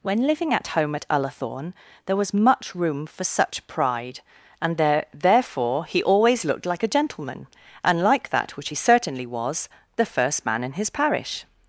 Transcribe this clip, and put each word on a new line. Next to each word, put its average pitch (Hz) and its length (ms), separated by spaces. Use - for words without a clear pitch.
When 214 240
living 302 280
at - 140
home 151 280
at 143 140
Ullathorne 139 640
there 196 100
was 196 180
much 214 400
room 156 320
for - 180
such - 440
pride, 123 540
and 165 160
there 151 360
therefore 156 720
he - 160
always 220 420
looked 143 220
like 175 180
a 226 40
gentleman, 151 600
and 170 180
like 240 280
that - 280
which 147 120
he 151 80
certainly 147 500
was, 120 420
the 226 80
first - 400
man 117 180
in 131 100
his 208 160
parish. - 560